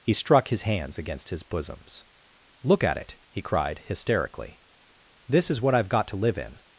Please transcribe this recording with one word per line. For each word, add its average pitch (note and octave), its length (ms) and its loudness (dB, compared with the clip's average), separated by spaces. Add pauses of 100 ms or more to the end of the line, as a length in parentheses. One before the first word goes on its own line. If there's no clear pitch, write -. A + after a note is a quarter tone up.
He A2+ 120 2
struck - 360 4
his A2+ 140 0
hands D#2+ 360 -2
against D#2 320 -8
his E2+ 120 -6
bosoms. - 640 -8 (580)
"Look D#3+ 220 4
at D2+ 140 0
it!" - 180 -14 (140)
he G2+ 120 -8
cried, D#2 380 -2
hysterically. - 800 -4 (680)
"This E3 220 2
is C3+ 100 0
what B2+ 140 2
I've A2 140 2
got G#2+ 200 0
to - 80 -8
live G#2 220 0
in! B1 220 -10 (180)